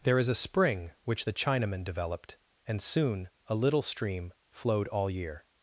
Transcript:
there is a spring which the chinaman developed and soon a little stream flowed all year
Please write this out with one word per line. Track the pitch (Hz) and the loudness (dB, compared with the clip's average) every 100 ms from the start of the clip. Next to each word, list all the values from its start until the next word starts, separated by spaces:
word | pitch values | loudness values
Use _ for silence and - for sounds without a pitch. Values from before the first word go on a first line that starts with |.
there | 131 127 | 4 4
is | 123 | 4
a | |
spring | - - 185 180 95 85 - | 0 0 2 2 0 -8 -8
which | - 113 | -4 -2
the | - | -2
chinaman | 104 - 131 107 95 | 0 0 2 0 -2
developed | 92 87 85 85 - - _ _ - | -4 -4 -4 -4 -8 -20 _ _ -6
and | 107 | -2
soon | - 160 143 98 92 _ - | 0 2 2 0 -6 _ -4
a | |
little | 110 139 151 | 2 4 2
stream | - - 107 92 87 - _ | 0 -2 -2 -2 -6 -12 _
flowed | - 120 104 101 | -4 0 2 0
all | 104 98 | 0 -2
year | 92 85 76 _ _ | -2 -6 -8 _ _